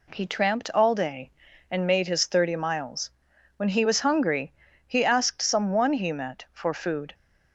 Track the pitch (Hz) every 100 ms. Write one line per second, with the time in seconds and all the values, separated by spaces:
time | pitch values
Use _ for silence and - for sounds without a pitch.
0 | _ - 185 - 196 226 - 208 226 214
1 | 160 135 131 _ - - _ 185 180 190
2 | 180 170 - 180 170 165 160 160 127 -
3 | - _ _ _ _ _ 202 202 220 220
4 | 277 311 196 143 135 _ _ _ _ 247
5 | 220 247 240 - - 214 202 202 254 285
6 | 180 147 131 123 - - 170 156 180 151
7 | 147 - _ _ _